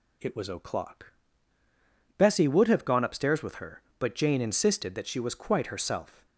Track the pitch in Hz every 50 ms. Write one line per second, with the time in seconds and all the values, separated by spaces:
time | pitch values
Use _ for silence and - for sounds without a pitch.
0 | _ _ _ _ - - - 110 98 98 92 85 _ - - 98 90 - - _
1 | - - _ _ _ _ _ _ _ _ _ _ _ _ _ _ _ _ _ _
2 | _ _ _ - 185 214 202 - 160 139 135 180 226 220 233 - - - 123 123
3 | 123 - - - - 139 156 147 - 98 - - 92 82 - - _ _ _ _
4 | - - - - 156 147 143 127 120 113 104 - - 208 208 - - 95 92 104
5 | 98 - - 131 117 120 - _ - - 220 165 120 - 104 95 - - 117 87
6 | 78 - - _ _ _ _